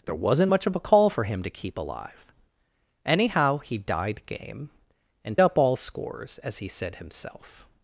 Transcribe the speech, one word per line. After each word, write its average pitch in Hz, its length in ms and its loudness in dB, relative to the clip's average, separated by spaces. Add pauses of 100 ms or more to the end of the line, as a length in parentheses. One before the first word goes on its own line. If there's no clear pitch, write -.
There 87 100 -4
wasn't 127 360 4
much 190 180 2
of 190 80 0
a 180 40 -2
call 208 300 6
for 113 160 -2
him 95 180 -4
to - 60 -6
keep - 280 -8
alive. 65 500 -10 (800)
Anyhow, 160 540 2
he 123 180 -6
died 101 500 -4
game, - 440 -12 (540)
and 110 160 0
up 185 180 4
all 131 180 4
scores, - 640 -8
as - 200 -2
he 98 100 -6
said - 280 -2
himself. - 720 -8 (160)